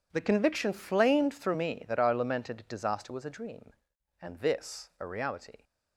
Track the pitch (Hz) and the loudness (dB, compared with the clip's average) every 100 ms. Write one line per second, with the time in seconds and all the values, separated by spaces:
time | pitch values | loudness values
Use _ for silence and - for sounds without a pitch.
0 | _ 165 - 208 277 311 214 190 - 190 | _ -2 2 4 4 2 -2 -4 0 4
1 | 233 294 285 - 196 165 165 - - 113 | 6 6 2 0 -2 0 -2 -4 -2 2
2 | 120 120 123 127 117 113 110 113 107 104 | 4 4 0 -2 -4 -10 -10 -4 -2 -2
3 | - 127 147 139 226 - - _ _ _ | -6 -10 -10 -10 -12 -12 -18 _ _ _
4 | _ _ 87 87 135 - - - - _ | _ _ -14 -2 0 0 -4 -14 -16 _
5 | 90 95 135 90 - - _ _ _ | -8 -4 -4 -6 -12 -20 _ _ _